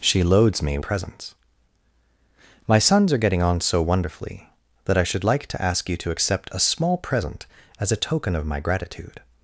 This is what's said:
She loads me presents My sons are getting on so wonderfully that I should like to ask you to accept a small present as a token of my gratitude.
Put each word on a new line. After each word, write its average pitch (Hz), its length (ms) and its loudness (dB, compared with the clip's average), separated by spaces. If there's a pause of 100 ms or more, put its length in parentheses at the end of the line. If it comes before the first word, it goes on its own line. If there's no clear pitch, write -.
She 92 200 2
loads 95 400 4
me 73 180 -2
presents - 520 -8 (1300)
My 110 100 6
sons 190 360 4
are 127 40 0
getting 92 240 2
on 87 200 2
so - 180 0
wonderfully 90 680 -2 (340)
that 90 140 2
I 87 60 2
should 92 200 -4
like 127 240 0
to - 140 -8
ask 90 260 -2
you 87 80 -2
to 85 140 -6
accept - 420 -4
a 87 80 -6
small 175 380 -2
present 104 480 -4 (340)
as 104 100 -4
a 110 60 0
token 110 400 -2
of 76 100 -4
my 73 140 -4
gratitude. - 640 -6 (220)